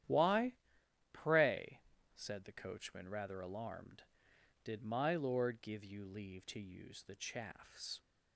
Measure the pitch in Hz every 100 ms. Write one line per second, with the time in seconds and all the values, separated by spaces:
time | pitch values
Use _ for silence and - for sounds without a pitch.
0 | - 139 175 208 247 - _ _ _ _
1 | _ - - 160 139 92 - - - _
2 | _ - - 104 98 - 95 98 - 95
3 | 92 104 98 95 90 101 113 87 90 -
4 | - _ _ - _ _ - 110 107 117
5 | 151 175 139 127 123 113 110 107 101 101
6 | 98 101 98 92 - 117 95 92 95 101
7 | - 98 - 123 107 - - - - -
8 | _ _ _